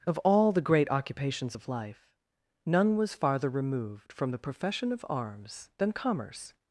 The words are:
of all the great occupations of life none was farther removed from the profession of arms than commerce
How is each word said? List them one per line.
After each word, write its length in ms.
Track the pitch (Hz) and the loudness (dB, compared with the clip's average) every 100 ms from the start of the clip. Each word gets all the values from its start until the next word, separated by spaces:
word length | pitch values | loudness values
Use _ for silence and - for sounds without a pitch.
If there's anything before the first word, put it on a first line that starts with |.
| - | -2
of 100 | 156 | 0
all 320 | 185 202 214 | 4 6 6
the 100 | 180 | 4
great 280 | 143 160 147 | 4 4 4
occupations 680 | 139 - 131 139 - 127 | 0 -2 -4 -4 -2 -6
of 120 | 113 - | -6 -6
life 480 | 123 107 104 _ _ _ _ _ _ - | -6 -6 -12 _ _ _ _ _ _ 2
none 300 | 175 214 214 | 4 4 4
was 180 | 214 | 0
farther 340 | - 143 135 139 | 0 0 2 0
removed 640 | 135 135 135 110 101 - | 0 -2 -2 -4 -10 -16
from 160 | - 131 | -4 -4
the 80 | 123 | -4
profession 560 | 143 131 190 202 247 | -8 -4 -4 -2 -4
of 120 | 247 - | -6 -4
arms 640 | 139 113 104 110 - - - | -4 -4 -10 -16 -18 -18 -2
than 120 | 202 | -2
commerce 600 | - 262 180 101 - - _ _ | 0 -2 -2 -4 -14 -18 _ _